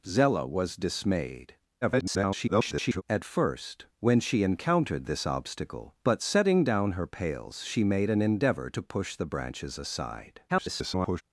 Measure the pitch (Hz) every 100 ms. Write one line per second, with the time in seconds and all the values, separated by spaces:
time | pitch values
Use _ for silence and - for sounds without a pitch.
0 | 95 95 139 95 65 90 90 - 90 -
1 | 104 92 65 64 64 - _ _ 117 127
2 | 95 95 98 98 117 101 - 73 - 98
3 | - 104 - - 117 65 - - - _
4 | 113 120 - 117 95 90 165 175 - 71
5 | 65 73 - 67 - - 76 60 57 _
6 | 127 110 - 202 196 185 131 104 101 90
7 | 85 - 87 65 53 - - 120 101 98
8 | 101 104 107 104 135 85 64 - - 101
9 | 95 - 82 71 64 - 71 69 71 -
10 | 64 55 53 - _ 185 - - - 92
11 | 92 90 _